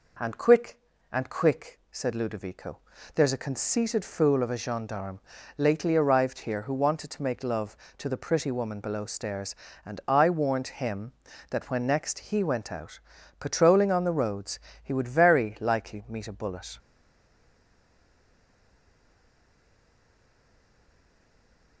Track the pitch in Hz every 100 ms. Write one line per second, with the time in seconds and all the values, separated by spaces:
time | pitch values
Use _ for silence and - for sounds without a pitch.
0 | _ - 117 - - 240 - - _ _
1 | _ 127 131 - 165 - - _ _ -
2 | 127 113 110 104 95 - 92 87 _ -
3 | - - 143 127 - 127 - 233 226 220
4 | - - 151 139 117 120 - 117 110 104
5 | 95 95 _ - - - 147 156 175 160
6 | 143 131 131 - - 104 110 135 143 156
7 | - - 139 120 127 113 104 - - -
8 | 135 123 - 160 143 123 113 104 104 107
9 | 107 - 107 98 98 - - - - 104
10 | - 139 165 165 143 131 131 - 123 98
11 | 113 _ - - - 120 - 127 123 151
12 | - - - 208 180 120 - 82 78 -
13 | _ - - _ - - 165 196 202 180
14 | 180 165 113 101 101 - - - - 131
15 | 120 135 175 156 107 - 110 113 - 104
16 | 104 113 107 98 104 90 - - _ _
17 | _ _ _ _ _ _ _ _ _ _
18 | _ _ _ _ _ _ _ _ _ _
19 | _ _ _ _ _ _ _ _ _ _
20 | _ _ _ _ _ _ _ _ _ _
21 | _ _ _ _ _ _ _ _